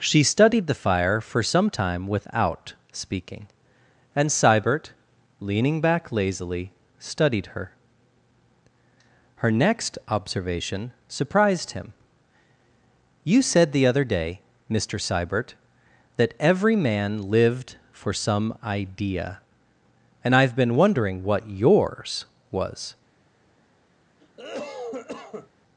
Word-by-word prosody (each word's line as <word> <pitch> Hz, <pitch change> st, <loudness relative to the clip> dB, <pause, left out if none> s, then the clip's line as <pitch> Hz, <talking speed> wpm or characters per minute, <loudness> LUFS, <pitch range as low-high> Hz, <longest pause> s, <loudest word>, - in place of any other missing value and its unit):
She 155 Hz, -2 st, +5 dB
studied 220 Hz, -, +5 dB
the 140 Hz, -, 0 dB
fire 95 Hz, 0 st, +1 dB
for 115 Hz, +1 st, -2 dB
some 180 Hz, -, +3 dB
time 90 Hz, -, -4 dB
without 105 Hz, 0 st, -3 dB, 0.2 s
speaking, 100 Hz, +2 st, -9 dB, 0.7 s
and 145 Hz, +1 st, +2 dB
Sybert, 110 Hz, -7 st, +3 dB, 0.5 s
leaning 110 Hz, +10 st, -1 dB
back 165 Hz, +1 st, +1 dB
lazily, 90 Hz, -3 st, -4 dB, 0.3 s
studied -, -, -1 dB
her. -, -, -9 dB, 1.7 s
Her 115 Hz, -, 0 dB
next 215 Hz, -, +1 dB
observation 100 Hz, +1 st, -4 dB, 0.2 s
surprised 195 Hz, +4 st, +1 dB
him. -, -, -12 dB, 1.3 s
'You 240 Hz, -, +5 dB
said 170 Hz, -, +4 dB
the 135 Hz, -2 st, +4 dB
other 140 Hz, +3 st, +4 dB
day, 90 Hz, -7 st, -4 dB, 0.3 s
Mister -, -, -3 dB
Sybert, -, -, -3 dB, 0.6 s
that 120 Hz, -1 st, +2 dB
every 185 Hz, +8 st, +4 dB
man 105 Hz, -, -1 dB
lived 115 Hz, +3 st, +2 dB, 0.2 s
for -, -, -6 dB
some 105 Hz, +2 st, -2 dB
idea, 100 Hz, -3 st, -5 dB, 0.9 s
and 125 Hz, +1 st, +4 dB
I've 130 Hz, -2 st, +5 dB
been 125 Hz, -3 st, +2 dB
wondering 120 Hz, -, +2 dB
what 105 Hz, +3 st, -2 dB
yours 105 Hz, -, +2 dB, 0.2 s
was. -, -, -6 dB
115 Hz, 100 wpm, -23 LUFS, 100-150 Hz, 1.7 s, She